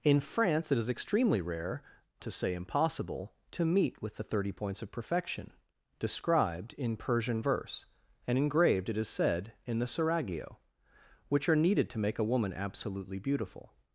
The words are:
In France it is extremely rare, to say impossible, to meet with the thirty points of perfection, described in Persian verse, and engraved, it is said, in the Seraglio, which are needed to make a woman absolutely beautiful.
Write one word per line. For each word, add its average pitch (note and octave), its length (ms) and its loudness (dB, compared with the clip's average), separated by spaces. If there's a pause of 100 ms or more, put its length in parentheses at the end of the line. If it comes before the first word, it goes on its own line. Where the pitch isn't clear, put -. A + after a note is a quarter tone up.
In D3 160 6
France D#3+ 520 0
it C3 60 4
is A2+ 120 0
extremely E3+ 520 2
rare, E2+ 420 -4 (400)
to - 80 -6
say F#2+ 220 -2
impossible, F2+ 800 -2 (180)
to E3+ 140 0
meet E3+ 360 2
with G#2+ 160 -6
the A2+ 60 -6
thirty G2+ 280 -2
points G2 300 -4
of A2 100 -10
perfection, - 640 -6 (460)
described G#2+ 760 0
in A#2 240 -2
Persian A#2 440 0
verse, - 440 -2 (420)
and B2 100 2
engraved, C#3 520 4
it G#2 80 -2
is A2 100 0
said, G#2 460 -2 (120)
in A2+ 140 -2
the B2 80 0
Seraglio, D#3+ 720 -2 (720)
which C#3+ 180 2
are D#3+ 80 6
needed D#3 340 4
to A2 100 -4
make G#2 200 0
a A2+ 40 2
woman G#2+ 300 2
absolutely G2 680 -6
beautiful. B2+ 540 -4 (220)